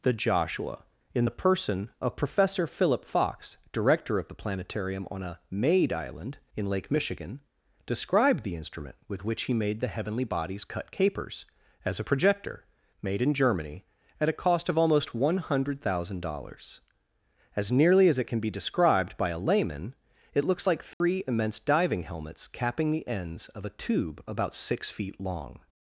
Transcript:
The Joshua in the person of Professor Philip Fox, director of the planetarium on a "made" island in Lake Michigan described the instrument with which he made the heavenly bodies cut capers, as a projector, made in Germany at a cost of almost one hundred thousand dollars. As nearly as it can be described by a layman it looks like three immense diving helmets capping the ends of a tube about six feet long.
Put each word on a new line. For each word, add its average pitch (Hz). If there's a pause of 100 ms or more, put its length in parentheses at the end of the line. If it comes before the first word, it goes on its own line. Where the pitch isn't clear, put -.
The 123
Joshua 85 (320)
in 120
the 117
person 113 (100)
of 120
Professor 185
Philip 143
Fox, - (160)
director 117
of 87
the -
planetarium 95
on 95
a 85 (100)
"made" 135
island 80 (160)
in 104
Lake 98
Michigan 98 (440)
described 190
the 92
instrument 78 (140)
with 92
which 110
he 127
made 107
the 113
heavenly 110
bodies 95
cut -
capers, - (380)
as 92
a 107
projector, 170 (360)
made 101
in 143
Germany 98 (340)
at 151
a 156
cost 175
of 156
almost 160
one 147
hundred 139
thousand 92
dollars. - (720)
As 104
nearly 175
as 139
it 123
can 113
be 110
described 98
by 92
a 85
layman 104 (400)
it 139
looks 180
like 175
three 180
immense 110
diving 147
helmets 78
capping 139
the 156
ends 87
of 95
a 104
tube 98
about 101
six -
feet 95
long. 85 (240)